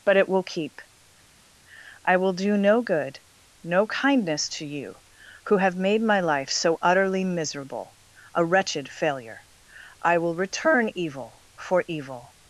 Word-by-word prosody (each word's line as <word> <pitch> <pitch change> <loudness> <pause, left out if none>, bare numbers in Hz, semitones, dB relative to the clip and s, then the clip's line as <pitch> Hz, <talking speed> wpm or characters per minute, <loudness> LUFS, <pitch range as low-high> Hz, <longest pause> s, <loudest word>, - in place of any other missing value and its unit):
But 200 -1 +5
it 195 - +5
will 190 +1 +1
keep. 165 -5 -8 1.2
I 185 0 +5
will 190 +1 0
do 200 +3 0
no 205 +3 +4
good 245 - -3 0.4
no 185 +5 +2
kindness 230 - +1
to 155 - -7
you 145 -3 -11 0.5
who 210 - +4
have 190 -1 +2
made 200 +4 +1
my 210 -3 +4
life 145 -6 -1
so 165 -2 +2
utterly 190 +1 +3
miserable 150 -7 -6 0.4
a 170 0 +1
wretched 165 -6 +1
failure. 135 -9 -5 0.6
I 170 0 +4
will 170 0 -2
return 225 - +1
evil 145 -10 -9
for 180 -1 0
evil!" 135 -7 -11
180 Hz, 145 wpm, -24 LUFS, 155-195 Hz, 1.2 s, But